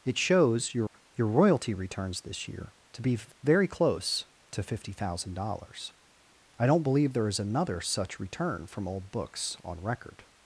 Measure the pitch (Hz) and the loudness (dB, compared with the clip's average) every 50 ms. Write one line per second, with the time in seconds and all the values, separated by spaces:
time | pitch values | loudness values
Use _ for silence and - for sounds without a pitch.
0 | _ 135 120 - - - 185 185 160 123 113 117 - - - 120 110 104 - - | _ -2 -2 -2 2 4 6 6 6 6 4 2 0 -2 -2 -2 -2 -2 -4 -12
1 | _ _ _ - 117 107 107 135 196 208 160 120 - - 104 92 95 92 - - | _ _ _ 0 0 4 6 6 6 6 6 4 2 -4 -4 -4 -6 -6 -4 -4
2 | 95 92 90 - - 85 78 - - - - - - - _ _ _ _ - - | -4 -4 -6 -6 -8 -10 -10 -10 -10 -10 -10 -10 -12 -12 _ _ _ _ -14 -2
3 | 117 127 123 110 - - - _ - 139 156 196 196 170 - - 175 143 92 80 | 0 0 0 0 -4 -12 -18 _ 2 4 6 6 4 2 2 2 2 2 2 0
4 | - - - - - - _ _ _ _ - - 101 - 117 107 - - 98 - | -4 -4 -6 -6 -6 -10 _ _ _ _ -6 -6 -4 -4 -6 -8 -6 -10 -8 -6
5 | 107 92 87 87 - 92 92 90 98 110 92 85 - - - - - - - _ | -4 -4 -4 -4 -6 -8 -6 -6 -4 -6 -6 -8 -10 -14 -14 -14 -14 -14 -16 _
6 | _ _ _ _ _ _ _ _ _ _ _ - 117 127 151 170 156 139 135 143 | _ _ _ _ _ _ _ _ _ _ _ 2 4 6 6 6 4 4 4 4
7 | 151 139 127 120 110 104 98 - 104 101 107 143 180 - 92 85 - - - 110 | 4 4 2 2 0 2 0 0 -2 0 0 0 0 0 -2 -4 -4 -4 -2 -2
8 | 95 - - - 98 90 - - 170 175 110 85 82 - - 104 98 90 95 95 | -4 -4 -6 -10 -10 -10 -4 -4 -2 -2 -2 -4 -8 -10 -8 -8 -6 -4 -6 -6
9 | 92 98 - 117 78 65 - - - - - - - 87 87 82 90 107 120 - | -8 -6 -6 -6 -6 -6 -8 -8 -8 -8 -8 -10 -10 -12 -10 -6 -4 -4 -4 -4
10 | - - - - - - _ _ _ | -8 -18 -18 -20 -20 -20 _ _ _